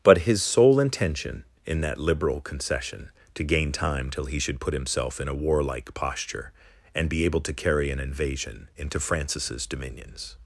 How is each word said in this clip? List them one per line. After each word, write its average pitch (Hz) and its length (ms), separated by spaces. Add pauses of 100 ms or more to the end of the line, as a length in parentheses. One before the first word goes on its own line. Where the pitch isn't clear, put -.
But 95 160
his 101 220
sole 135 380
intention 78 640 (220)
in 80 160
that 78 180
liberal 78 420
concession - 680 (260)
to - 80
gain 76 280
time 69 380
till 69 160
he 73 140
should 69 200
put - 140
himself 67 480
in 69 60
a 71 60
warlike 73 600
posture, - 580 (420)
and 80 160
be 80 140
able 80 180
to - 120
carry 73 360
an 67 100
invasion 67 760
into 71 240
Francis's 71 680
dominions. - 680 (100)